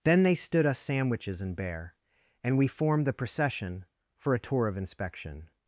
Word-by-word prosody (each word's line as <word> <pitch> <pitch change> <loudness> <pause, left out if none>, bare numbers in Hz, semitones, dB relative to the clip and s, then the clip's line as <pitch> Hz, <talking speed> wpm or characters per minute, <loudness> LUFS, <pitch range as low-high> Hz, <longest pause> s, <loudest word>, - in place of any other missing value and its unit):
Then 170 +4 +7
they 180 -1 +6
stood 165 0 +2
us 140 -4 +2
sandwiches 120 -9 -1
and 95 -2 -6
bear, 85 -2 -7 0.5
and 130 +2 +2
we 135 0 +5
formed 150 +1 +1
the 135 - +1
procession 110 - -2 0.3
for 140 - -1
a 125 - +2
tour 120 0 0
of 100 -2 -4
inspection. 85 -4 -8
120 Hz, 180 wpm, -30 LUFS, 95-145 Hz, 0.5 s, Then